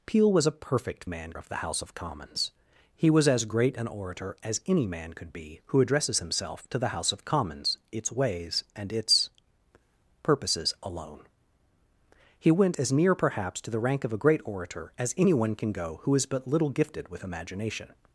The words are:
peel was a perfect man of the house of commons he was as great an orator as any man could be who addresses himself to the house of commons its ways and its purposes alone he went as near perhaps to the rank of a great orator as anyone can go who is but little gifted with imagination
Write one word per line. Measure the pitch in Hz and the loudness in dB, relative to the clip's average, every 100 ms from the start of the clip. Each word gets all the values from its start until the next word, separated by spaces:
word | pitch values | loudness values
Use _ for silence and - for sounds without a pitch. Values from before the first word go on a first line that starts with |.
peel | - 220 214 | 2 4 6
was | 190 147 | 6 4
a | |
perfect | - - 127 - - - | -2 -2 0 0 -8 -8
man | 82 82 | -8 -10
of | 80 - | -14 -10
the | - | -6
house | 85 82 | -4 -6
of | - | -8
commons | - 85 73 67 - - _ _ _ _ | -10 -10 -10 -10 -6 -6 _ _ _ _
he | _ 160 | _ 4
was | 156 147 | 6 6
as | 127 | 2
great | 110 110 127 117 | 2 2 0 0
an | 117 | -8
orator | 104 95 87 95 - | -8 -10 -8 -10 -10
as | 110 110 - | -8 -6 0
any | 185 107 | 0 0
man | 82 80 | -4 -10
could | 82 85 | -12 -14
be | 85 78 80 - | -14 -14 -18 0
who | 135 | 2
addresses | 120 143 - 113 | 4 2 0 -4
himself | 85 - 82 82 - | -2 -6 -6 -10 -6
to | 123 | -4
the | 117 | -2
house | 82 - | -2 -4
of | - | -4
commons | - 151 98 71 73 - _ | -2 0 0 -4 -6 -6 _
its | 113 - | -8 -6
ways | 117 135 87 85 110 - | -2 -2 -2 -6 -6 -8
and | - 98 | -12 -6
its | 110 - - - _ _ _ _ _ _ _ _ _ | -6 2 2 2 _ _ _ _ _ _ _ _ _
purposes | - 147 101 82 80 - | 2 2 2 -2 -2 -4
alone | 101 87 78 73 - _ _ _ _ _ _ _ _ _ _ _ | -8 -8 -10 -16 -20 _ _ _ _ _ _ _ _ _ _ _
he | 165 | 4
went | 165 190 165 | 6 4 2
as | 120 | 2
near | 135 185 | 4 4
perhaps | 180 147 - 90 - | 4 2 0 -6 -6
to | - | -4
the | 110 | -2
rank | 123 135 | 0 0
of | 120 | -2
a | 107 | 2
great | 147 156 | 2 2
orator | - 98 87 85 82 - | -2 -8 -8 -10 -12 -6
as | 123 - | -6 2
anyone | 196 143 110 | 4 6 2
can | 107 110 | 0 -2
go | 95 82 80 | -2 -6 -4
who | - 139 | 0 2
is | - | 0
but | 135 131 | -4 0
little | 160 151 | 0 0
gifted | 131 - 87 - | 0 -2 -4 -10
with | 87 | -10
imagination | 95 87 82 95 110 - - - _ | -8 -8 -8 -6 -6 -6 -14 -20 _